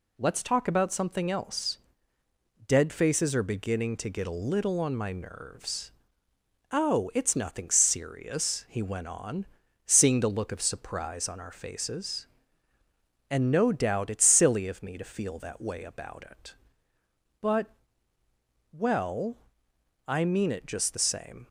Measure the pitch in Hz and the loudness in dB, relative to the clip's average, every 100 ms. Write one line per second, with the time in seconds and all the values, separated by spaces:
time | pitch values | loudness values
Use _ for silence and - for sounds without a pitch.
0 | _ - 131 - - 247 220 180 190 - | _ -2 -2 -2 0 0 2 2 2 0
1 | 185 - 175 190 - - - - _ _ | -2 -2 -2 -2 -4 -6 -6 -6 _ _
2 | _ _ _ _ _ _ 113 131 156 - | _ _ _ _ _ _ 4 4 4 2
3 | 160 147 151 135 98 101 - 113 117 113 | 2 2 2 0 0 -4 -2 0 0 -4
4 | 110 98 90 85 110 196 208 175 156 123 | -6 -4 -4 -4 -2 0 0 -2 -2 -2
5 | 104 92 - - - - - - - _ | -4 -4 -8 -14 -16 -12 -8 -8 -10 _
6 | _ _ _ _ _ _ _ 277 311 160 | _ _ _ _ _ _ _ 0 4 2
7 | 90 254 - - 92 - 87 - - - | 2 0 0 0 -2 -8 0 4 4 2
8 | 80 - - 147 - - - 117 95 95 | -6 -12 -8 -4 -2 -4 -6 -6 -4 -4
9 | 85 85 101 165 196 _ _ _ - - | -6 -10 -6 -8 -8 _ _ _ 4 6
10 | 139 127 113 104 104 101 - 101 - 87 | 8 6 2 0 -4 -2 -4 -4 -6 -6
11 | 82 85 - 90 87 - 92 95 - 139 | -6 -6 -8 -8 -12 -12 -12 -8 -6 -6
12 | 196 - - _ _ _ _ _ _ _ | -6 -8 -10 _ _ _ _ _ _ _
13 | _ _ _ 139 127 151 240 180 113 101 | _ _ _ 2 4 4 4 2 0 0
14 | 101 107 - - 160 110 95 92 95 90 | -2 4 6 8 8 4 -2 -8 -10 -10
15 | 95 - 98 82 82 - 110 90 90 - | -10 -6 -6 -6 -12 -8 -8 -8 -10 -12
16 | - - - - - - _ _ _ _ | -12 -14 -18 -18 -20 -20 _ _ _ _
17 | _ _ _ _ 214 220 214 _ _ _ | _ _ _ _ 0 0 -2 _ _ _
18 | _ _ _ _ _ _ _ 156 226 185 | _ _ _ _ _ _ _ -2 0 2
19 | 90 95 208 240 _ _ _ _ _ _ | 0 -2 -4 -6 _ _ _ _ _ _
20 | - 143 175 185 196 104 - 98 - - | -2 0 2 2 2 -2 -4 -4 -2 0
21 | - 101 - 120 120 | -2 -2 -10 -16 -18